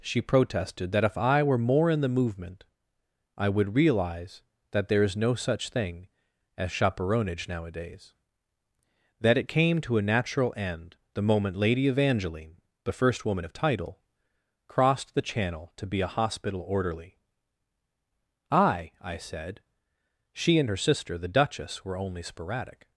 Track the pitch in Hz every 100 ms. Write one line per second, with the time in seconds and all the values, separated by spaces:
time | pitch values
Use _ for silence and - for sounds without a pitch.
0 | - 123 - 135 127 101 87 - 90 104
1 | 104 - 120 143 147 123 117 139 165 156
2 | 135 123 120 98 90 92 - _ _ _
3 | _ _ _ - 101 101 101 113 160 107
4 | 87 85 90 - _ _ _ 104 98 104
5 | 104 98 113 120 - 107 - 127 95 85
6 | 92 _ _ _ _ - 92 - 98 -
7 | 92 113 101 85 - 87 82 82 85 98
8 | - _ _ _ _ _ _ _ _ _
9 | _ _ 113 123 127 156 165 170 117 117
10 | 101 113 - - 123 - 98 82 82 -
11 | _ - 104 107 101 92 104 123 139 131
12 | 139 117 90 80 80 87 _ _ - -
13 | 127 117 110 95 85 - 160 117 82 -
14 | _ _ _ _ _ _ _ - 131 135
15 | - - - 120 92 82 85 - 101 98
16 | 90 - 113 - 104 95 85 98 90 82
17 | 85 _ _ _ _ _ _ _ _ _
18 | _ _ _ _ _ 160 190 92 82 _
19 | 87 95 - 80 80 104 _ _ _ _
20 | _ _ _ - - 165 127 98 - 143
21 | - 85 87 127 143 - - - 95 90
22 | 98 90 85 - 85 123 101 - _